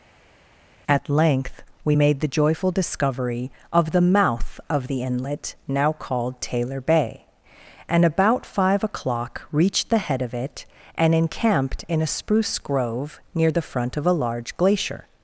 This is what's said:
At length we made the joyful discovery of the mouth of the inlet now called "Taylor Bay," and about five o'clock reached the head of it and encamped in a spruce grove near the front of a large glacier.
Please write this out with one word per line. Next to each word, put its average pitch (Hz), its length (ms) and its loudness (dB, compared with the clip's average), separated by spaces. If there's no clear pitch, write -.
At 143 220 0
length 143 540 0
we 151 120 4
made 147 260 4
the 147 160 -2
joyful 156 340 2
discovery 127 800 -2
of 156 200 2
the 180 100 4
mouth 180 680 2
of 135 220 -2
the 131 160 -4
inlet 131 500 -4
now 139 240 2
called 127 500 -4
"Taylor 127 380 -4
Bay," 143 480 0
and 170 160 4
about 196 400 2
five 190 380 0
o'clock 120 720 -4
reached 170 380 2
the 220 120 2
head 127 220 -2
of 120 100 -6
it 123 320 -8
and 165 160 4
encamped 160 760 0
in 160 120 0
a 156 60 0
spruce - 520 -2
grove 131 600 -4
near 160 180 2
the 160 100 0
front 123 360 -4
of 147 80 -4
a 180 80 4
large 120 420 -4
glacier. - 540 0